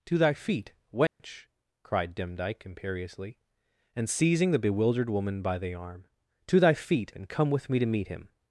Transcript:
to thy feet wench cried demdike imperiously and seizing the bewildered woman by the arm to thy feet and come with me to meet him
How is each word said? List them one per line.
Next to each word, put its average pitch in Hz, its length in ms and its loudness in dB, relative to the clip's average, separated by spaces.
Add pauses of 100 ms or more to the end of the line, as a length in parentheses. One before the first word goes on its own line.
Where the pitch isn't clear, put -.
to 175 120 0
thy 156 160 4
feet 143 400 -4 (180)
wench - 540 -2 (380)
cried 87 320 -2
demdike 90 500 -6
imperiously 95 720 -10 (580)
and 117 140 -4
seizing 170 420 2
the 147 80 4
bewildered 110 500 2
woman 98 340 -2
by 92 160 -2
the 90 160 -6
arm 87 320 -14 (400)
to 185 120 6
thy 170 140 8
feet 127 400 -2
and 98 160 -14
come 151 220 2
with 139 180 -2
me 131 80 2
to 120 80 4
meet 110 220 0
him 85 220 -10 (220)